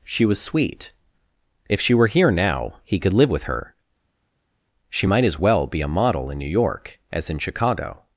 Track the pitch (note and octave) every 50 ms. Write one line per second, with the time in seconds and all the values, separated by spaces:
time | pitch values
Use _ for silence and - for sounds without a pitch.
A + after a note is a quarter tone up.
0 | _ - - - A#2 G#2 G#2 - - - - D#3+ C3+ - - - - - _ _
1 | _ _ _ _ _ _ _ _ _ _ _ _ _ - G#2 - - - A#2+ A#2
2 | A#2 G#2+ - E3+ F#3 C#3+ F#2+ E2 F#2+ G2 C#2+ B1+ A#1 - - - _ - - F2+
3 | - G2 F#2+ A2+ D3 B2+ E2+ C#2+ - - B1+ A1+ - - _ _ _ _ _ _
4 | _ _ _ _ _ _ _ _ _ _ _ _ _ _ _ _ _ _ - -
5 | - F#2+ G2 A#2+ - G#2 D#2 D2+ F2 G#2 A2+ F2 C#2 C2+ - D#2 D2 C#2+ D#2 F#2
6 | A2+ B2+ F2 C#2+ C2 C2+ C#2 C#2+ C#2 C#2+ E2 A2+ A#2+ - - - _ - - _
7 | _ _ - E2 - - D#2+ D2+ - - - - A#2 B2 A#2 - - - - -
8 | _ _ _